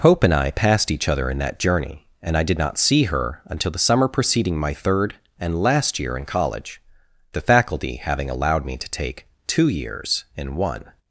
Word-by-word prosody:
Hope 170 +2 +6
and 85 - +6
I 70 -3 +1
passed 110 +4 +3
each 75 - -2
other 70 -4 0
in 65 - -4
that 70 -1 -5
journey 90 -6 -1 0.2
and 80 -1 -3
I 80 - +3
did 80 +2 0
not 75 -3 -1
see 145 +2 +6
her 70 - -3
until - - -3
the - - -9
summer 130 +3 +5
preceding 115 -9 +1
my 75 -1 -2
third 95 +6 -1 0.3
and 85 0 -3
last 135 +6 +3
year 65 -3 -4
in 70 - -9
college - - -4 0.5
the - - -4
faculty 120 - +3
having 70 0 -4
allowed 70 +4 -1
me 65 -1 -8
to - - -8
take - - -6 0.2
two - - +3
years - - -2
in 70 0 -8
one. - - -4
80 Hz, 200 wpm, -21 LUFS, 70-110 Hz, 0.5 s, Hope